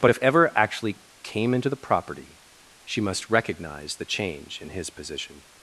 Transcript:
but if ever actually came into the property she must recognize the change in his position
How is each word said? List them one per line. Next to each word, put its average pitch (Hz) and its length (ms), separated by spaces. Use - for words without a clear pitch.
but 120 100
if 117 140
ever 151 380
actually 107 380
came 117 320
into 127 160
the 139 60
property 73 640
she - 160
must 95 300
recognize 80 680
the - 80
change 78 560
in - 100
his 90 200
position 73 540